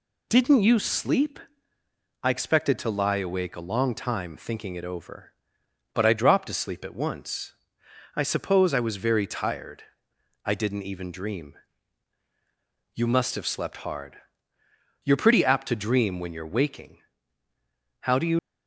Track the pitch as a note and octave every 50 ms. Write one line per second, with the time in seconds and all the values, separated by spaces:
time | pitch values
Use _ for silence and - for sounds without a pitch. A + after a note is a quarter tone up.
0 | _ _ _ _ _ _ - A#3+ B3 - C#4+ A#3+ F#3+ A3 B3 A3 - - - -
1 | - A#2 D3+ A#3 D4 - - - - _ _ _ _ _ _ _ _ _ _ _
2 | _ _ _ _ - B2+ B2+ - - - D#3+ D#3 - - B2+ - - A#2 G#2 G2+
3 | G2 G2+ G2+ G2+ F#2+ F2+ F2+ F#2 F2+ F2 - F2 E2+ F2 G#2 A#2+ C3+ C3 A2+ -
4 | - B2+ A#2 G2+ F2+ E2+ D#2 - - - A2+ G#2+ - F#2+ F2+ F2 E2+ F2+ F2+ F2
5 | - - D#2 - - - _ _ _ _ _ _ _ _ _ _ _ _ _ A#2+
6 | G#2+ A2 A2+ G#2+ A2+ C#3 F3+ G3 - - G2 - - - F2+ - - F#2 F2 G2
7 | C#3+ D#3 G2+ C#2+ - - - - - - _ _ _ _ _ _ _ - - -
8 | - - _ - C#3 - - D3 - - G3 F#3+ F#3+ F3 C#3 B2+ A#2 A2+ G2+ G2
9 | F#2+ A#2 A2+ G#2+ G2+ - - - - F2+ D#2 C2+ C#2+ D2+ D2 - - - _ _
10 | _ _ _ _ _ _ _ _ _ G#2 G#2+ F#2 G#2+ G2+ G2 G2+ F#2+ G2 G2 F2
11 | F#2 F2+ E2 F#2 F#2+ G#2+ G#2 F2+ D#2 D2 D2 - _ _ _ _ _ _ _ _
12 | _ _ _ _ _ _ _ _ _ _ _ _ _ _ _ _ _ _ _ -
13 | A#2 A#2 A#2+ B2+ A#2+ - - - F2+ - - - F2 D#2+ - - - F2 D#2 D2
14 | C#2+ C2+ - - _ _ _ _ _ _ _ _ _ _ _ _ _ _ _ _
15 | _ C#3 C#3 C3+ - A3+ A#3 G#3 C3+ B2 C3+ C3 - - A#2+ G#2+ G#2 G#2+ B2+ B2+
16 | A#2 G2 F2+ F2+ F2+ F2 E2 E2 D#2+ D#2+ E2+ A#2+ C#3+ D3 - - D#2 C#2 - _
17 | _ _ _ _ _ _ _ _ _ _ _ _ _ _ _ _ _ _ _ _
18 | - - B2+ C3+ E3 E3+ E3 E3 _ _ _ _ _